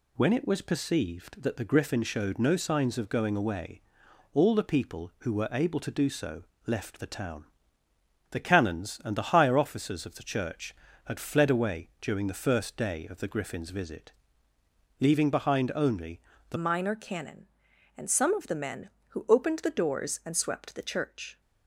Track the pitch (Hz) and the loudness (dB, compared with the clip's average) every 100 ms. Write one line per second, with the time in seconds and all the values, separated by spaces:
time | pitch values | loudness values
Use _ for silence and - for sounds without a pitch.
0 | _ - 131 247 - 190 - 160 - 165 | _ 2 4 4 0 -4 -2 -4 0 0
1 | 87 87 - - 135 - 110 143 143 127 | 0 -6 -14 -6 -6 -4 4 4 4 0
2 | 110 117 98 98 123 175 - 151 127 120 | 0 -2 -2 2 2 2 0 0 0 -2
3 | 101 120 107 104 104 98 87 - _ _ | -2 0 0 0 -2 -4 -8 -14 _ _
4 | - - _ 139 196 214 - 147 117 82 | -20 -20 _ 4 4 4 2 0 0 -8
5 | 87 _ 127 104 110 123 170 156 143 147 | -10 _ -2 0 0 0 0 -2 -4 0
6 | 139 - 80 80 - _ - 113 - - | 0 0 -8 -10 -14 _ -4 -4 -4 -14
7 | - - 92 78 - _ _ _ _ _ | -12 -8 -8 -8 -16 _ _ _ _ _
8 | _ _ _ - - 175 110 82 98 - | _ _ _ -10 4 6 6 0 -8 -8
9 | - 104 - 170 139 131 143 104 - 90 | -4 -4 4 4 6 4 0 -6 -8 -8
10 | 85 - - 117 85 - - - - - | -10 -14 -6 -4 -4 -8 -14 -16 -20 -18
11 | - - - 147 143 120 113 82 - _ | -10 -10 0 4 4 4 2 -2 -10 _
12 | - 101 101 87 - 120 - - 110 82 | -4 -2 -2 -2 0 0 0 -4 -4 -4
13 | 87 92 104 110 95 90 82 98 85 78 | -10 -8 -4 -4 -4 -8 -6 -6 -8 -10
14 | - _ _ _ _ _ _ _ _ _ | -18 _ _ _ _ _ _ _ _ _
15 | 135 151 151 139 151 135 127 - 147 101 | 2 4 4 2 2 2 2 2 2 2
16 | 82 85 _ _ _ 165 170 175 190 220 | -4 -12 _ _ _ -4 -2 0 -2 -4
17 | - 175 143 - - _ _ _ _ - | -6 -10 -10 -16 -20 _ _ _ _ -12
18 | - - 285 415 - 160 139 120 - _ | -2 2 4 2 -2 -4 -4 -8 -14 _
19 | _ - - 240 320 320 330 - 165 135 | _ -8 4 6 6 -2 -2 0 0 0
20 | 139 - - 170 - - - - - 190 | -4 -8 -4 -4 -2 -6 -8 -12 -6 -6
21 | - - - - _ _ | -6 -10 -16 -16 _ _